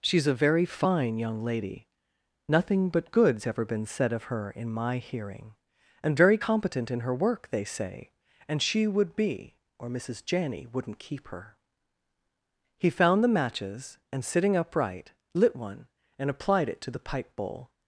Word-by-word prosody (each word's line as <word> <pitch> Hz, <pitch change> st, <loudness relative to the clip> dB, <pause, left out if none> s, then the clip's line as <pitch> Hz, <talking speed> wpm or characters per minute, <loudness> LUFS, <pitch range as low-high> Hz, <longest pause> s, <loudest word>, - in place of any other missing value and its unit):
"She's 175 Hz, -5 st, +3 dB
a 145 Hz, -, +4 dB
very 150 Hz, +6 st, +4 dB
fine 150 Hz, -12 st, 0 dB
young 110 Hz, -1 st, -4 dB
lady; 115 Hz, -4 st, -5 dB, 0.6 s
nothing 185 Hz, +4 st, +3 dB
but 170 Hz, -2 st, -1 dB
good's 220 Hz, -, +5 dB
ever 115 Hz, -1 st, -2 dB
been 110 Hz, -1 st, -4 dB
said 120 Hz, +3 st, -1 dB
of 115 Hz, -1 st, -4 dB
her 110 Hz, -5 st, -5 dB
in 115 Hz, +3 st, -9 dB
my 115 Hz, +2 st, -2 dB
hearing. 110 Hz, -3 st, -10 dB, 0.5 s
And 155 Hz, -2 st, 0 dB
very 195 Hz, +6 st, +9 dB
competent 195 Hz, -, -1 dB
in 120 Hz, -1 st, -3 dB
her 125 Hz, +1 st, -2 dB
work, 220 Hz, -, 0 dB
they 100 Hz, -, -2 dB
say, -, -, -8 dB, 0.3 s
and 150 Hz, -2 st, -1 dB
she 220 Hz, 0 st, +3 dB
would 205 Hz, -2 st, +1 dB
be, 215 Hz, -2 st, -2 dB, 0.2 s
or 120 Hz, -, -11 dB
Missus 125 Hz, -2 st, -7 dB
Janney 165 Hz, -10 st, -2 dB
wouldn't 120 Hz, -3 st, -7 dB
keep 145 Hz, -3 st, -10 dB
her." -, -, -14 dB, 1.2 s
He 175 Hz, -, +4 dB
found 185 Hz, +7 st, +5 dB
the 240 Hz, -2 st, +5 dB
matches 120 Hz, -, -3 dB
and, 135 Hz, -2 st, -5 dB
sitting 195 Hz, +3 st, +3 dB
upright, 160 Hz, -, -2 dB, 0.2 s
lit -, -, +5 dB
one -, -, -11 dB, 0.3 s
and 140 Hz, +1 st, -2 dB
applied 180 Hz, +3 st, +1 dB
it -, -, -7 dB
to -, -, -8 dB
the -, -, -8 dB
pipe -, -, -7 dB
bowl. -, -, -8 dB
135 Hz, 170 wpm, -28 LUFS, 115-180 Hz, 1.2 s, very